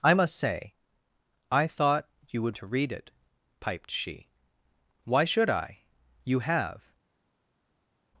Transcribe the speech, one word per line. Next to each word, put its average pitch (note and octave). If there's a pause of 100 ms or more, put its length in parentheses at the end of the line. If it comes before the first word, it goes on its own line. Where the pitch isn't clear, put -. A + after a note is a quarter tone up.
I D#3+
must F#3
say - (760)
I D3
thought D3 (180)
you A#2+
would A2+
to -
read B2+
it?' - (480)
piped -
she. - (760)
'Why C3
should G#3+
I? E2 (400)
You C3
have.' A#2 (1300)